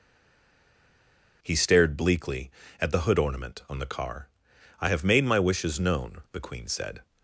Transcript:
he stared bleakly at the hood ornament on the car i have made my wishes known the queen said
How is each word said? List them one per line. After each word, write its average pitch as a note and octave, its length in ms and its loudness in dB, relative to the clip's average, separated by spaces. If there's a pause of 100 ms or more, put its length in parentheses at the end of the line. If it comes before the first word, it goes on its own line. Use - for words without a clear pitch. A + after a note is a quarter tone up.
(1400)
he E2 120 -2
stared E2 420 6
bleakly D#2+ 540 0 (280)
at D#2+ 120 -2
the F2+ 100 0
hood F#2 160 2
ornament C2 500 -4
on C#2 120 -8
the C2+ 80 -6
car C2+ 420 -10 (500)
i E2+ 100 -2
have E2+ 180 0
made A#2+ 180 4
my A2+ 160 2
wishes F2+ 400 0
known D2 400 -2 (140)
the - 60 -8
queen A#1 280 -12
said - 320 -8 (240)